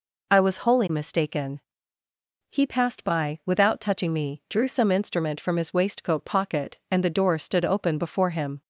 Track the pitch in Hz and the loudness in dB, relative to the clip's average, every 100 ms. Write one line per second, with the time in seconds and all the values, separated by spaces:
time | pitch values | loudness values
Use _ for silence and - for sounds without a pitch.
0 | _ _ _ 196 190 185 233 254 185 151 | _ _ _ 4 4 0 2 2 0 -2
1 | 151 175 151 151 139 143 _ _ _ _ | -2 -2 -2 -4 -6 -10 _ _ _ _
2 | _ _ _ _ _ - 277 254 247 - | _ _ _ _ _ -2 0 2 0 -2
3 | - 170 151 151 - 185 202 - 208 190 | -2 0 -2 -4 -2 2 2 2 -2 -2
4 | 170 160 143 143 _ 202 254 - 214 190 | 0 0 -2 -6 _ -2 0 2 4 2
5 | 208 175 160 151 - 170 165 175 196 - | 0 -2 -2 -4 -2 -2 0 0 0 -2
6 | - 156 - 196 196 151 139 - _ 185 | -2 -4 0 -2 -2 -4 -4 -12 _ 0
7 | 175 160 190 160 - 185 170 196 175 156 | 2 2 2 0 0 0 2 0 0 -2
8 | 170 - 185 165 143 139 | -4 -2 -2 -2 -6 -8